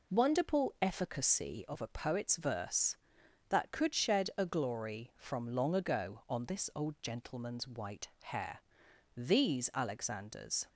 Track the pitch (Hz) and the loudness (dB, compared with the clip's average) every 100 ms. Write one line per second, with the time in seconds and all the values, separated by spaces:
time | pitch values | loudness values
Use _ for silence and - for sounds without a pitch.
0 | _ 190 269 311 330 294 262 - 190 - | _ 4 6 4 4 2 2 2 -2 0
1 | 180 - - - 71 110 - 151 113 - | -4 0 0 0 -2 -6 -8 -6 -6 -4
2 | 151 185 208 - 151 92 90 - - - | -2 -2 0 0 0 0 -2 -2 -2 -4
3 | _ - - _ _ 190 - - 311 - | _ -20 -20 _ _ 0 0 0 0 2
4 | - 202 190 - 185 170 131 117 110 107 | 4 4 2 0 0 2 0 0 -4 -6
5 | 120 _ - 127 117 123 135 185 175 120 | -10 _ -6 -4 0 2 2 2 2 0
6 | 92 110 - 120 120 196 - - 151 151 | 0 -8 -4 -4 -2 -4 -4 -2 -4 -4
7 | - 117 - 123 120 120 131 117 101 104 | -6 -6 -6 -6 -6 -6 -6 -6 -6 -8
8 | - _ - 113 92 - _ _ - - | -12 _ -6 -4 -4 -10 _ _ -20 -20
9 | _ - 123 233 254 127 117 - 120 110 | _ -10 4 4 6 2 0 -2 -2 -2
10 | - 104 104 104 110 - - | -4 -4 -8 -12 -6 -6 -4